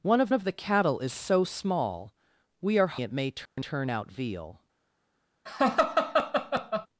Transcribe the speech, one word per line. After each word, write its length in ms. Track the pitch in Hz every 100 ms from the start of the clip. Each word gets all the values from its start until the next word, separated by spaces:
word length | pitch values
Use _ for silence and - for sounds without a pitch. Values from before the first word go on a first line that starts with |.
One 160 | 185 240
of 120 | 240
of 120 | 262
the 80 | 190
cattle 480 | - - 202 175 127
is 120 | 131
so 320 | - - 185
small, 720 | 185 - 196 175 113 87 104 _ _ _ _ _
we 160 | 185 214
are 240 | 190 -
it 100 | 117
may 220 | 131 135
turn 320 | - - -
turn 320 | 131 143 131
out 200 | 113 -
veal. 520 | 107 123 90 80 - _ _ _ _ _ _ _ _ - - 233 - - - - - - - - - - 214 -